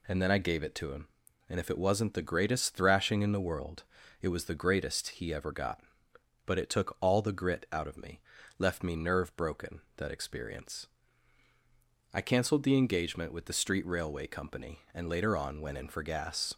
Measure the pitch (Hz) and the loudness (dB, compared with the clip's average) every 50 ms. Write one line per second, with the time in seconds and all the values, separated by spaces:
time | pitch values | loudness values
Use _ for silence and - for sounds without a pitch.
0 | _ - 98 92 92 92 98 101 90 87 82 80 - - - - 85 73 67 76 | _ 0 0 2 4 4 4 4 4 2 0 0 -2 -4 -6 -6 -6 -6 -6 -8
1 | 80 _ _ _ _ - _ _ _ - 87 87 87 - 92 - 90 98 101 101 | -10 _ _ _ _ -20 _ _ _ -6 -4 -4 -2 -2 -2 2 4 2 4 4
2 | 113 101 - 92 78 - 85 85 98 107 123 123 - - - - 92 95 98 98 | 2 0 0 -2 -4 0 2 2 2 2 2 0 0 -2 0 4 6 8 8 6
3 | - - 107 104 104 104 101 101 92 87 80 71 69 76 82 - - _ _ - | 6 2 2 2 2 2 2 0 0 -2 -2 -4 -4 -8 -12 -14 -18 _ _ -20
4 | - - - _ - 90 87 85 - - 85 76 - 90 95 95 - - - - | -20 -20 -12 _ -2 0 0 0 -2 -4 -6 2 4 4 4 4 2 0 -4 -4
5 | - - - - 90 82 78 73 - 78 71 - 69 58 - - _ _ _ _ | -4 -6 -8 -6 -4 -4 -4 -2 -4 -6 -4 -4 -4 -4 -4 -6 _ _ _ _
6 | _ _ _ - _ _ _ _ _ - 92 92 - - - 107 95 - - _ | _ _ _ -20 _ _ _ _ _ 0 0 0 0 0 0 0 0 0 -2 _
7 | - 92 95 107 104 107 98 90 90 90 85 - - _ - 78 78 76 71 - | 4 4 4 4 2 0 -2 0 0 0 0 -2 -4 _ -4 -4 -4 -4 -8 -10
8 | - 82 82 - _ - - - - - - - 92 92 - - - 90 85 82 | -14 -14 -16 -18 _ -20 -20 -20 -20 -20 -6 0 0 0 0 0 -4 -2 -2 0
9 | 80 87 90 92 90 - _ - 85 80 - - - - 80 80 _ _ _ - | 0 2 2 2 2 0 _ -4 -2 -2 -2 -6 -10 -12 -12 -16 _ _ _ -6
10 | 73 73 - - - - - - - - 98 101 101 - - - - _ _ _ | -6 -6 -4 -8 -8 -8 -6 -8 -8 -8 -10 -12 -12 -12 -12 -12 -14 _ _ _
11 | _ _ _ _ _ _ _ _ _ _ _ _ _ _ _ _ _ _ _ _ | _ _ _ _ _ _ _ _ _ _ _ _ _ _ _ _ _ _ _ _
12 | _ _ - 98 - - 123 123 123 - 151 147 - 135 135 135 131 110 98 87 | _ _ -6 -6 0 2 2 2 4 4 2 4 4 4 6 6 6 4 2 0
13 | 85 82 - 87 85 80 - 85 - - 87 - - - 95 95 - 87 87 85 | 0 -2 -4 -6 -6 -6 -6 -8 -8 -4 -4 -2 0 2 0 0 2 0 0 0
14 | 85 78 73 69 71 - - - 73 78 - 65 64 69 78 - _ _ - 87 | 0 -2 -4 -6 -8 -8 -8 -10 -10 -8 -10 -10 -10 -10 -14 -16 _ _ -8 -6
15 | 87 82 85 87 95 110 107 78 69 71 71 76 76 71 69 64 71 73 - 82 | -4 -2 0 0 2 2 2 0 -2 -4 -6 -6 -6 -6 -6 -8 -10 -8 -8 -8
16 | 76 80 80 76 73 80 - - - - - | -4 -4 -4 -4 -4 -4 -4 -4 -4 -4 -4